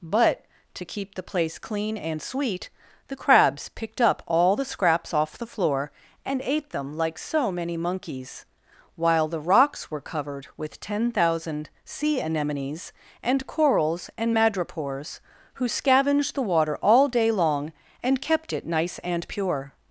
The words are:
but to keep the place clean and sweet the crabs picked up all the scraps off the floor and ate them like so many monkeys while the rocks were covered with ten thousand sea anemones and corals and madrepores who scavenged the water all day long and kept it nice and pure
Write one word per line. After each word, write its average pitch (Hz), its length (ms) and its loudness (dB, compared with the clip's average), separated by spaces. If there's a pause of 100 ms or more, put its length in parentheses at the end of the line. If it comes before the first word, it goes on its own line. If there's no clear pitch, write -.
but 180 400 2 (300)
to - 120 -10
keep - 280 -8
the 180 100 -8
place 165 360 -2
clean 214 360 -4
and 160 260 -4
sweet 254 500 -4 (360)
the 269 80 -8
crabs 170 540 4
picked - 320 -6
up 196 240 2
all 175 300 4
the 262 100 -2
scraps - 500 0
off 156 240 0
the 233 80 -6
floor 147 460 0 (320)
and 277 180 -4
ate 302 280 -4
them 143 260 -6
like 160 220 -2
so 277 320 -2
many 175 260 -4
monkeys 165 680 -6 (480)
while 165 320 2
the 160 140 -4
rocks 208 500 2
were 151 100 -4
covered 143 460 -8 (100)
with 151 220 -8
ten 220 320 -2
thousand 165 580 0 (160)
sea 302 360 -2
anemones 147 720 -2 (320)
and 262 240 0
corals 180 680 2
and 233 200 0
madrepores 165 840 -2 (360)
who 247 120 -2
scavenged 277 680 2
the 277 80 -2
water 160 400 2
all 254 260 6
day 226 220 2
long 160 420 0 (300)
and 262 180 2
kept 320 320 0
it 143 140 -4
nice 170 320 -2
and 170 280 -2
pure 147 460 -4 (180)